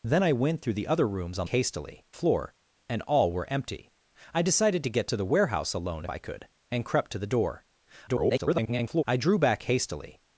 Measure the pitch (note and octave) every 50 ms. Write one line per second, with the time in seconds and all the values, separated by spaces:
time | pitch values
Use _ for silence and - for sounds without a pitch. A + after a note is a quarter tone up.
0 | - A2+ C3+ F#3 G3 E3+ C#3+ A#2 B2+ D3+ E3 D#3 - B2 G2+ G#2 - - D#3+ E3
1 | C#3+ G#2+ G2 F#2+ F2 E2+ F2+ F#2+ F2+ - - B2+ B2 - - - D2 - D3+ -
2 | _ _ - - - E3+ A#2 D#2+ B1 - _ _ _ _ _ _ _ - A#2+ G#2
3 | - - D3 C#3 G#2+ F2 E2+ F2+ E2+ - C#3 C#3 - - - - - _ _ _
4 | _ _ _ - - - - E3 E3+ F3+ - - A3 G#3+ F3+ F3 C#3 B2+ G#2+ A#2
5 | G2+ - A#2+ G2+ G2 F#2 C#3+ F#3 G#3 C3 A2 D#2+ D#2 - - F#2 F2 F2+ E2 D#2
6 | D#2 - C2 - - - - - - _ _ _ _ _ B2 A#2+ A2+ - - D3+
7 | - - - F#2+ G2+ G2+ B2+ A#2+ G2+ D#2+ - - _ _ _ _ _ _ - -
8 | - - B2+ - - - - - - - C#3+ - A2 - A#2+ B2 A#2+ A2+ - E3+
9 | D3 - B2+ B2+ B2 E3 G#3 G3 D3 B2 A2 - - - B2 B2 - - D#2+ D2
10 | - - - _ _ _ _